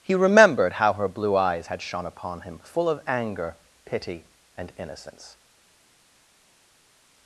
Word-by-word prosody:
He 190 - -1
remembered 190 - +6
how 105 -1 +2
her 100 0 -3
blue 105 -1 -2
eyes 90 -3 -1
had - - -9
shone - - -8
upon 90 -1 -11
him, 85 -2 -16
full 170 - -4
of 155 -3 -4
anger, 110 -10 -5 0.3
pity, 85 -3 -9 0.3
and - - -13
innocence. - - -16
100 Hz, 130 wpm, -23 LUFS, -, 0.3 s, remembered